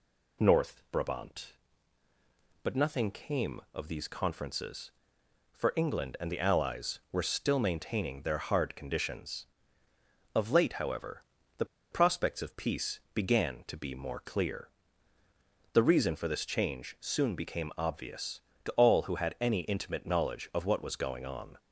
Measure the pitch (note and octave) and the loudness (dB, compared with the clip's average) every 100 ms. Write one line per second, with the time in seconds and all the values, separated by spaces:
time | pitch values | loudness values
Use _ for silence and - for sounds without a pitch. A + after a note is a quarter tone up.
0 | _ _ _ _ G#2 E2 C2+ - _ D#2 | _ _ _ _ 8 8 4 -8 _ -2
1 | C#2+ B1+ G#1+ - - _ _ _ _ _ | -2 -4 -8 -14 -16 _ _ _ _ _
2 | _ _ _ _ _ _ - C3 D#3 C#3 | _ _ _ _ _ _ -4 0 0 0
3 | G#2+ - - C#3+ F2+ A1 - - D#2 D#2 | -2 -4 -6 -2 -2 -4 -10 -10 -6 -6
4 | - - F#2 - C#2 - G#1 - - _ | -6 -2 -2 -2 -6 -6 -8 -10 -16 _
5 | _ _ _ _ _ _ A#2+ - E3 G2+ | _ _ _ _ _ _ 0 2 0 0
6 | C#2 - E2+ F2 F#2 F2 C#2 B1 - - | -4 -6 -6 0 2 2 2 -4 -8 -10
7 | _ F2+ - - - C#3 G#2 E2 - A2 | _ -4 -2 -2 0 2 2 0 -2 -4
8 | D#2 C#2 D#2 D2+ - G2 D2+ - C#2+ D#2 | -4 -4 -2 -2 2 2 2 -4 -4 -2
9 | - A#1+ - - - _ _ _ _ _ | -2 -8 -10 -14 -14 _ _ _ _ _
10 | _ _ _ A2+ G#2 D3+ D#3+ - C#2 A#1 | _ _ _ 0 4 4 4 -2 -4 -4
11 | G#1 - _ _ _ _ - _ _ - | -8 -12 _ _ _ _ -4 _ _ 4
12 | F3 - E2+ - D#2 - A#2+ D#2+ - - | 4 4 0 0 -8 -4 -4 -2 -4 -8
13 | _ - G2 A#2 D#2 B1 - E2 C#2+ C2 | _ -4 2 2 2 -4 -12 -8 -8 -6
14 | C2+ A#1+ - G2+ E2+ - - _ _ _ | -6 -6 -4 -2 0 -4 -12 _ _ _
15 | _ _ _ _ _ _ _ A#2 A#2+ E3+ | _ _ _ _ _ _ _ 4 6 6
16 | G2+ D#2 E2 D2 - - F#2 B1+ B1+ - | 4 0 -2 -2 -2 -2 -2 -4 -10 -12
17 | - - C3+ E2+ E2 E2+ D#2 - E2 D#2 | -6 0 0 0 -6 -6 -6 -2 -2 -2
18 | B1 - - - _ _ - - A#2+ F2+ | -10 -8 -10 -10 _ _ -2 6 8 8
19 | E2+ F2 E2 - A#2+ G2+ - G2 - E2 | 2 -2 -2 0 0 0 0 -4 -2 -6
20 | - F2 C#2+ A#1+ - F2 F2 G#2 - - | 2 2 2 -2 -4 -4 0 0 -2 -4
21 | C#2 B1+ C2 C2+ G#2 - _ | -4 -4 -6 -8 -10 -16 _